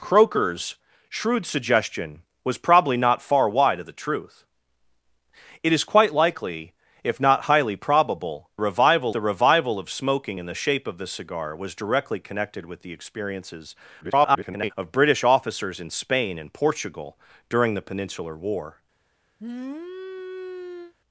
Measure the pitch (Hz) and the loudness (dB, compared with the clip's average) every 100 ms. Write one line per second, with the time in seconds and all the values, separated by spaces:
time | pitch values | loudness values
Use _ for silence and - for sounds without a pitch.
0 | - 202 220 143 98 87 - - _ _ | 6 6 6 4 -2 -2 -10 -12 _ _
1 | _ - 220 240 175 143 117 113 - - | _ -4 -2 -2 -2 -6 2 2 2 -8
2 | 82 76 _ _ 127 123 - 175 151 123 | -10 -12 _ _ -6 -4 6 6 6 2
3 | 123 120 - 143 113 113 135 90 78 - | 2 2 2 2 4 4 2 2 -8 -10
4 | - 135 78 _ _ _ _ _ _ _ | -6 -6 -8 _ _ _ _ _ _ _
5 | _ _ _ _ - - 160 156 - 208 | _ _ _ _ -20 -4 0 0 4 4
6 | 214 151 170 - 98 80 80 _ _ _ | 6 4 2 0 -8 -8 -12 _ _ _
7 | 120 113 135 135 - 151 123 98 - 147 | -4 2 4 4 4 2 2 -4 2 2
8 | 147 90 87 73 _ - 104 95 135 165 | 2 -2 -6 -8 _ -4 -2 4 4 4
9 | 127 110 107 92 127 165 127 101 87 - | 0 -2 -2 4 4 4 2 -4 -6 -4
10 | 135 139 - 95 87 87 - 139 120 87 | -2 -2 -4 -8 -8 -4 -2 -2 -4 -8
11 | 92 - 82 85 78 78 95 - 104 131 | -10 -10 -8 -8 -8 -8 -10 -8 -2 -2
12 | - 101 - 101 104 101 85 87 90 82 | -2 -8 -6 -6 -6 -8 -12 -14 -14 -16
13 | - 110 101 95 - 82 76 - - - | -14 -8 -8 -8 -10 -16 -16 -20 -20 -16
14 | 82 135 147 107 95 95 104 - 87 127 | -2 2 4 2 0 -6 -6 -4 -4 2
15 | 147 131 123 131 120 - 98 90 82 - | 2 4 4 4 2 -6 -8 -6 -10 -10
16 | - 131 107 85 76 - 151 147 101 80 | -4 -2 -2 -6 -12 -2 -2 -2 -8 -10
17 | 73 _ _ - _ 117 117 101 - 98 | -14 _ _ -20 _ 0 2 0 -6 -8
18 | 98 - 82 78 95 98 78 - _ _ | -6 -8 -10 -8 -6 -6 -8 -18 _ _
19 | _ _ _ _ 226 247 262 302 349 370 | _ _ _ _ -14 -12 -12 -12 -14 -14
20 | 381 370 370 370 370 359 359 349 349 _ | -14 -14 -14 -12 -12 -14 -14 -16 -18 _
21 | _ | _